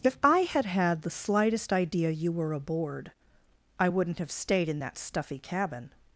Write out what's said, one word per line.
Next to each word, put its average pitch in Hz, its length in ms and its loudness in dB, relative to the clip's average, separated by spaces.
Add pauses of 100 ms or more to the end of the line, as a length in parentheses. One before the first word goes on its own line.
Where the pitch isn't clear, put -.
If 262 200 2
I 311 160 8
had 311 260 2
had 175 380 2
the - 80 -4
slightest 214 600 0
idea 175 380 2
you 160 220 -2
were 165 220 -2
aboard, 143 580 -6 (680)
I 185 80 4
wouldn't 180 340 0
have 160 120 -6
stayed 180 380 0
in 151 100 -2
that 135 220 -8
stuffy 143 400 -6
cabin. 147 520 -6 (240)